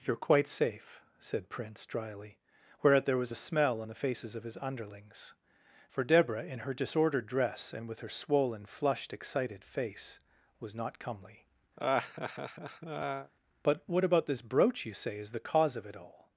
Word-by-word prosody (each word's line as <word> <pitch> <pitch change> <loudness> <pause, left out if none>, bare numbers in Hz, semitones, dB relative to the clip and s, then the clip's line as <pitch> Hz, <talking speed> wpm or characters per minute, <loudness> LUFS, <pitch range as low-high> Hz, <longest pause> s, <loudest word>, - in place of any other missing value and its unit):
"You're - - 0
quite - - +5
safe," - - -1 0.2
said 95 - -4
Prince, 110 -3 -7
dryly, 105 -2 -8 0.4
whereat 140 -2 +7
there 130 -2 +3
was 125 -1 -1
a 115 -1 +2
smell 145 -8 +3
on 110 - -7
the 110 - -11
faces 120 -4 -2
of 115 - -7
his 115 -1 -7
underlings, 105 -6 -8 0.6
for 130 - -1
Deborah 120 -7 +5
in 130 -3 -8
her 135 +3 -4
disordered 145 -2 +2
dress 125 +2 0
and 115 +1 -8
with 115 0 -8
her - - -9
swollen, 125 -8 +1
flushed, 140 +6 -1
excited 125 -8 -3
face - - -5 0.4
was 110 0 -10
not 115 -1 -6
comely. 105 -8 -11 2.2
"But 145 0 +3
what 180 +1 +2
about 175 -3 +5
this 140 -4 -2
brooch 135 - +3
you 110 - -7
say 105 +1 -3
is 105 0 -9
the 115 - -5
cause 155 -3 +3
of - - -8
it 100 0 -13
all?" 100 - -19
120 Hz, 170 wpm, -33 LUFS, 110-140 Hz, 2.2 s, whereat